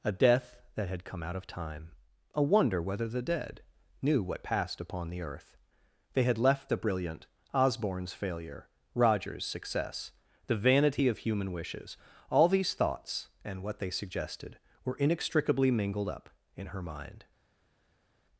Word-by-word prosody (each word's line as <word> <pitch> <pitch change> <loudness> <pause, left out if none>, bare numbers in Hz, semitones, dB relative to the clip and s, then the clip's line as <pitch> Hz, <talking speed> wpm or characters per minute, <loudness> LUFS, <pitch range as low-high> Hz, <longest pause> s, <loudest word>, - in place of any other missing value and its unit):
A 105 - +1
death 125 +3 +4
that 105 -4 -3
had 90 -1 -6
come 90 - -8
out 85 +3 -5
of 95 - -6
time; 80 -1 -9 0.4
a 150 - +2
wonder 140 - +5
whether 100 +6 -2
the 125 +2 -2
dead 170 +6 -3 0.4
knew 140 -5 +3
what 90 - -5
passed - - -2
upon 85 -2 -6
the 90 0 -6
earth 75 -5 -9 0.6
they 130 - +4
had 120 -2 +2
left 135 +3 +4
the - - +2
brilliant 90 -7 -3 0.3
Osborne's 110 -9 +1
failure, 85 -5 -6 0.3
Roger's 110 -5 +3
success; - - -4 0.3
the 120 - +2
vanity 135 +4 +5
of 115 - +1
human 100 -4 -1
wishes, 85 -2 -7 0.3
all 160 - +8
these 190 0 +3
thoughts, - - -2 0.2
and 95 -2 -6
what 105 +2 -5
they 95 -3 -4
suggested, 90 +1 -5 0.3
were 130 - -2
inextricably 150 -3 +3
mingled 105 -4 0
up - - -9 0.2
in - - -10
her 95 - -5
mind. 75 -5 -10
105 Hz, 155 wpm, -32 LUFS, 90-130 Hz, 0.6 s, all